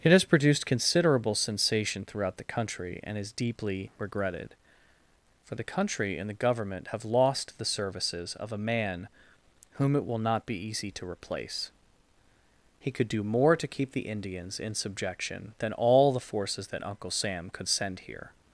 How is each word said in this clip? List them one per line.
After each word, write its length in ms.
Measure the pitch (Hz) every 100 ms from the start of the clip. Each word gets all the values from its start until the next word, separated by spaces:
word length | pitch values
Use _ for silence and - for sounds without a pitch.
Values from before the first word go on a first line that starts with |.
It 80 | 160
has 120 | 185
produced 420 | - 160 147 147
considerable 680 | - 123 - 175 170 135 110
sensation 680 | 104 - 101 - 110 104 98
throughout 340 | 95 104 95 -
the 60 |
country 560 | - - 107 - 90 -
and 160 | - 107
is 120 | 101
deeply 600 | - 117 113 107 95 95 -
regretted, 560 | 104 104 95 87 - - _ _ _ _ _ _ _ _
for 100 | -
the 100 | 117
country 540 | - - 202 - 101 80
and 100 | 104
the 80 |
government 520 | 101 123 117 101 92 -
have 120 | 110
lost 540 | 107 120 131 131 - -
the 80 | 113
services 680 | - 98 90 - 87 87 -
of 140 | 110
a 40 | 104
man 500 | 107 117 104 87 101 _ - _ _ _ -
whom 220 | - 139 143
it 100 | 92
will 120 | 117
not 280 | 110 110 -
be 100 | 101
easy 340 | 107 110 104
to 180 | - 90
replace. 600 | 85 - 76 57 - - _ _ _ _ _ _ _ _ _ _ _
He 120 | -
could 180 | - 117
do 140 | 110
more 340 | 104 120 147 165
to 100 | 151
keep 240 | - 139
the 160 | 139 -
Indians 500 | 107 98 92 90 -
in 160 | 110
subjection 760 | 110 107 98 95 90 - 92 104 -
than 140 | 113
all 400 | - 117 127 143
the 80 | 127
forces 460 | - 107 98 - 98
that 180 | - -
Uncle 260 | 101 90
Sam 380 | - 107 90 87
could 160 | - 98
send 320 | - 101 92
here. 320 | - - - _ _